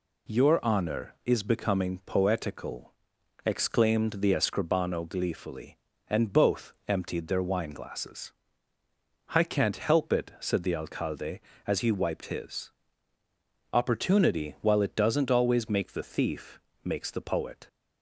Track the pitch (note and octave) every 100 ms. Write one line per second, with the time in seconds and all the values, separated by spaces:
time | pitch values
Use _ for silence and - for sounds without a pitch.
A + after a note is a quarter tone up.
0 | _ _ - G#2+ C#3+ E3 A2+ G#2 F2 C#2
1 | - _ - A#2+ G#2 A#2 - F#2+ F#2 F#2
2 | - G2 F#2+ A2 G#2+ - D2+ B1 - _
3 | _ _ _ - - G#2 - - A2 A2
4 | A2 G2+ G2+ F2+ - - E2+ F#2 F2+ E2+
5 | E2+ F#2 F2+ D#2+ D#2+ C2 - _ _ _
6 | _ A2 A2 A#2+ B2+ D#2+ - _ - F#2+
7 | F2+ E2+ E2 F#2 F#2 F#2 E2 D2 A#1+ -
8 | - - - _ _ _ _ _ _ _
9 | _ _ _ E3 E3+ - A2 - - D#3+
10 | - F2+ - - - G2+ F2 E2 D#2 -
11 | E2 D2+ D2+ F#2 - - - G2+ A#2 G2+
12 | F2 D#2+ - D2 - - - _ _ _
13 | _ _ _ _ _ _ _ A#2 A#2+ A2+
14 | - G3+ D3+ E2+ D2+ - G#2+ G#2 G2+ -
15 | G#2+ C3 C3 B2 B2 B2 A2+ G2+ F#2+ E2
16 | - - A#2 C#2+ - - _ _ F2+ D#2
17 | - F#2 - F2+ B1+ - - _ _ _